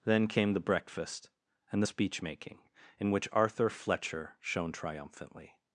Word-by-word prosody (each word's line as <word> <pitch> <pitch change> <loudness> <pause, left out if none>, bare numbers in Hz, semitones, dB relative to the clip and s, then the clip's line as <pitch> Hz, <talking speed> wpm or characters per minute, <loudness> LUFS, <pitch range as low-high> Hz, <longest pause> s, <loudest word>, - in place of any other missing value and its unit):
Then 110 0 +5
came 105 -2 +4
the 100 - +2
breakfast, - - -2 0.4
and 100 +1 +3
the - - +5
speech 100 -2 0
making, - - -9 0.4
in 100 0 +2
which 100 - +1
Arthur 110 +1 +4
Fletcher 80 -5 -3
shone 85 -2 -2
triumphantly. 75 -4 -10
100 Hz, 145 wpm, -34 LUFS, 85-110 Hz, 0.4 s, Then